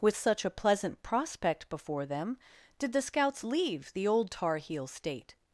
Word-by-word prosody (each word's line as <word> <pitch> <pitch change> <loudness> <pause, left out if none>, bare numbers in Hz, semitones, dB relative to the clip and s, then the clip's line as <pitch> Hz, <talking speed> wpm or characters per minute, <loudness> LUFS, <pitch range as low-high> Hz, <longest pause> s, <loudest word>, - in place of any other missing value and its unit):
With 215 0 +6
such 220 -4 +2
a - - +2
pleasant 205 -2 +2
prospect 230 - 0
before 150 -2 -4
them, 155 - -3 0.4
did 280 -3 -2
the 275 - +5
scouts 275 -1 +2
leave 265 - 0
the 190 +3 0
Old 220 -1 +4
Tar 165 -3 0
heel 150 -3 -6
State. 135 -4 -7
205 Hz, 175 wpm, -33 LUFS, 155-245 Hz, 0.4 s, With